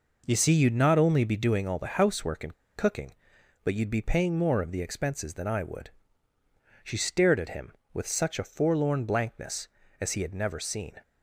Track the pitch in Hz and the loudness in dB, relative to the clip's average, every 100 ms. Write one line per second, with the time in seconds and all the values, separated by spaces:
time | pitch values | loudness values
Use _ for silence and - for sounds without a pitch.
0 | _ _ - 117 - 160 131 117 139 160 | _ _ -2 0 4 6 4 4 4 6
1 | 160 156 110 107 120 104 98 92 - - | 4 4 2 2 2 2 0 -4 -4 0
2 | 202 - 82 76 78 - _ - 208 - | 0 2 -6 -6 -10 -14 _ -2 -2 -2
3 | 67 _ _ _ _ _ - 101 107 110 | -12 _ _ _ _ _ -4 -2 0 0
4 | - 165 180 165 170 117 82 90 85 - | 2 2 2 0 2 0 0 -4 -6 -4
5 | 143 143 78 - 95 110 82 - - _ | -6 -4 -10 -6 -2 -2 -4 -10 -14 _
6 | _ _ _ _ _ _ _ _ - 113 | _ _ _ _ _ _ _ _ -8 -4
7 | - - 180 127 80 - 60 _ _ - | -2 4 6 4 0 -10 -12 _ _ -8
8 | - - 160 - 95 - 156 160 147 143 | -6 -2 -2 -4 -8 0 2 2 0 0
9 | 110 110 113 - - - - _ _ _ | 0 -2 -2 -8 -10 -10 -12 _ _ _
10 | 95 104 87 95 104 82 - 107 90 - | -4 -2 -4 -2 -4 -4 -6 -8 -8 -16
11 | _ _ | _ _